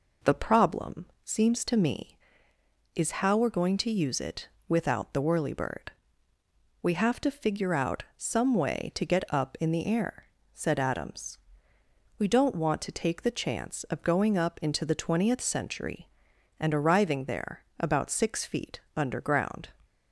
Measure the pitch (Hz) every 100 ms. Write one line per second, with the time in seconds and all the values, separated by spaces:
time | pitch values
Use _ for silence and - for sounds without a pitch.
0 | _ _ - 147 - 226 175 - - -
1 | 180 _ - - 220 240 - 233 160 98
2 | - _ _ _ _ _ _ _ _ -
3 | 160 - 190 214 240 175 180 196 233 214
4 | 143 - - - - _ - 165 151 113
5 | - 139 147 170 139 120 - - - _
6 | _ _ _ _ _ _ _ _ 175 170
7 | 226 240 285 - 220 202 185 160 127 -
8 | - _ - 226 262 226 135 50 50 -
9 | 165 180 - 143 131 - 160 165 - 233
10 | - - _ _ _ - - 147 131 123
11 | 71 - - - _ - _ _ _ _
12 | _ _ 202 247 277 175 156 156 - -
13 | 170 170 240 240 - 101 58 - - 156
14 | - 175 214 196 170 - 156 147 151 156
15 | - 170 208 254 - 135 85 - - -
16 | - _ _ _ _ _ 156 151 151 185
17 | 190 135 135 95 - - _ - 156 143
18 | - - 220 - - - - - _ -
19 | 139 120 - 143 - - - - _ _
20 | _